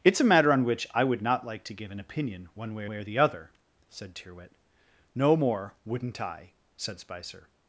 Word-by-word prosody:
"It's 190 +10 +6
a - - +4
matter 160 - +8
on 135 -2 +4
which 120 -1 -1
I - - +3
would 125 -3 0
not 125 +3 0
like 110 -2 -10
to 110 - -10
give 105 -1 -13
an 100 - -11
opinion 100 - -8
one 110 +1 -10
way 105 -1 -9
way 105 0 -8
or 105 - -9
the 105 +5 -6
other," 150 0 +2 0.4
said 95 -4 -15
Tyrrwhit. 90 -1 -16 0.6
"No 145 +5 +5
more 115 -10 -1
wouldn't 120 0 -7
I," - - -9 0.2
said - - -7
Spicer. - - -14
115 Hz, 210 wpm, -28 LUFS, 105-130 Hz, 0.6 s, matter